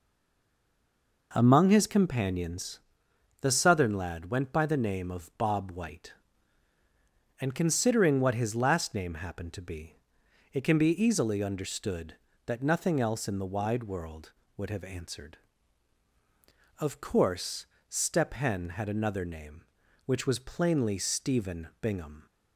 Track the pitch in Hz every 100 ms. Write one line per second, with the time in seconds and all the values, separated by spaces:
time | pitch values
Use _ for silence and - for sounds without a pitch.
0 | _ _ _ _ _ _ _ _ _ _
1 | _ _ _ 120 120 135 185 208 190 208
2 | 180 127 98 90 85 90 - - _ _
3 | _ _ _ _ 139 131 180 165 120 101
4 | 90 85 87 127 135 160 151 147 110 95
5 | 90 90 82 _ 110 104 95 87 80 80
6 | - - _ _ _ _ _ _ _ _
7 | _ _ _ _ 135 131 170 - 247 233
8 | 175 135 131 117 113 113 127 165 - 104
9 | 90 82 87 - 85 - 90 80 80 _
10 | _ _ _ _ _ 139 131 160 156 170
11 | 226 196 113 101 101 95 95 - 107 87
12 | 82 - _ _ - 117 139 170 196 151
13 | 113 110 - 98 95 98 107 120 110 92
14 | 82 80 76 _ _ - 98 101 92 92
15 | 82 - 73 - _ _ _ _ _ _
16 | _ _ _ _ _ _ _ _ 151 -
17 | - 233 117 90 - - - _ _ -
18 | - 175 151 - 135 95 87 87 104 104
19 | 107 98 87 80 76 78 _ _ _ _
20 | - 127 - 120 - - 170 156 113 98
21 | - - - 127 95 85 82 _ 113 98
22 | 76 76 _ _ _